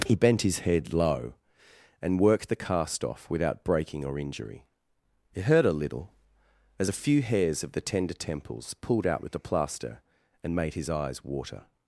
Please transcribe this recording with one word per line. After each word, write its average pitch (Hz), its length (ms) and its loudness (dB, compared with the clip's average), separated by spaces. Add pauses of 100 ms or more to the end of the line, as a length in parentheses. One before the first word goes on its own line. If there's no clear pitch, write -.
He 113 100 4
bent 117 260 6
his 95 180 2
head 85 340 0
low, 71 400 0 (680)
and 90 180 0
worked 104 300 4
the - 60 0
cast - 480 -2
off - 260 -8
without 80 340 -2
breaking 80 400 0
or 69 140 -4
injury; 69 480 -8 (680)
it 95 80 -6
hurt 156 200 6
a 107 80 4
little, 73 440 -4 (640)
as 95 100 2
a 98 140 -4
few 147 200 4
hairs 98 440 0
of 67 80 -12
the - 80 -2
tender 92 320 -2
temples 71 600 -8
pulled 113 300 0
out 82 160 0
with - 120 -10
the 78 80 -6
plaster 73 600 -4 (400)
and 85 140 -4
made 80 200 -2
his 80 140 -6
eyes 73 360 -4
water. 65 400 -8 (220)